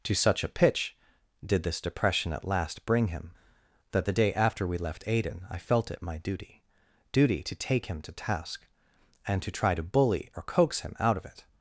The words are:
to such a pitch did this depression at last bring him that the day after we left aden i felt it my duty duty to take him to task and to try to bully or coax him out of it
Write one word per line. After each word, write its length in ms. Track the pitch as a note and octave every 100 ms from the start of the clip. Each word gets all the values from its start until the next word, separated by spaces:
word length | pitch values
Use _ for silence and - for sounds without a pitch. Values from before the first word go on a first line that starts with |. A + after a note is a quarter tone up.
to 120 | -
such 280 | G2+ A2 -
a 60 | G2
pitch 460 | - D#3+ - - _ _ _ _ _
did 180 | F#2 F#2+
this 180 | E2 -
depression 520 | E2 - G2+ - E2+
at 140 | D#2 F2+
last 380 | F#2+ E2 -
bring 240 | - A#2 G#2+
him 240 | D#2+ E2 - _ _ _ _ _
that 140 | G2
the 80 | F2+
day 200 | G2 G#2
after 320 | - A2 -
we 140 | F2+ F2
left 280 | E2+ - -
aden 380 | A2+ F2+ E2+ F2+
i 100 | F2
felt 320 | - A#2+ -
it 100 | -
my 160 | E2+ D#2+
duty 460 | G2 F#2+ - _ _ _ _ _ _
duty 320 | C3+ C#3+ E2+
to 140 | -
take 320 | - - C3 -
him 160 | D#2+
to 100 | -
task 540 | - - F2 - - _ _ _ _ _ _ -
and 140 | F#2+
to 100 | G#2
try 240 | - G2+
to 80 | E2
bully 460 | E2 C3+ C3 F#2 - -
or 60 |
coax 380 | - - E3+ -
him 140 | - -
out 180 | A#2 F#2+
of 100 |
it 220 | - - _ _